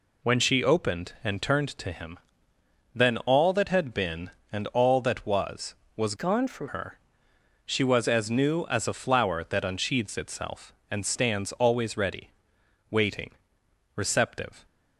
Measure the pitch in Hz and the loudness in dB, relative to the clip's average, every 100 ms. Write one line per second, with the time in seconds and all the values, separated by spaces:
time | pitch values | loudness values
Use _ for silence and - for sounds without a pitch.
0 | _ _ 120 123 - 131 123 170 - 87 | _ _ 2 2 4 2 4 2 2 -4
1 | 90 - 107 98 - 143 139 - 98 82 | -8 -6 -6 -4 0 0 0 -8 -10 -8
2 | 82 87 _ _ _ _ _ _ _ 113 | -12 -14 _ _ _ _ _ _ _ 2
3 | 123 113 - 135 175 190 196 185 143 107 | 2 2 2 4 4 2 0 0 0 -4
4 | 90 82 90 _ _ 104 104 123 127 131 | -2 -4 -10 _ _ -8 -2 2 4 4
5 | 120 107 - 101 80 - - - _ - | 0 -4 -2 -2 -2 -8 -14 -16 _ -4
6 | 110 104 175 220 262 - 143 - - - | -4 -2 0 0 -2 -6 -10 -8 -10 -14
7 | _ _ _ _ _ _ - - 131 123 | _ _ _ _ _ _ -6 0 4 4
8 | 113 117 107 117 143 165 - 120 110 - | 4 0 2 0 2 0 -2 -2 -2 -4
9 | - 127 107 82 82 101 95 92 - 131 | 2 2 4 -2 -2 -2 -2 -4 -2 -2
10 | 104 - - - - - - _ _ 104 | -2 -8 -8 -8 -8 -10 -18 _ _ -6
11 | 95 - 123 101 98 - 120 120 113 - | -4 0 0 0 -4 2 2 2 -2 -2
12 | 95 - - _ _ _ _ _ _ 110 | -2 -2 -16 _ _ _ _ _ _ 2
13 | 104 - - _ _ _ _ _ _ - | 2 0 -12 _ _ _ _ _ _ -6
14 | 98 - 117 - - - _ _ _ | 0 2 2 -2 -10 -14 _ _ _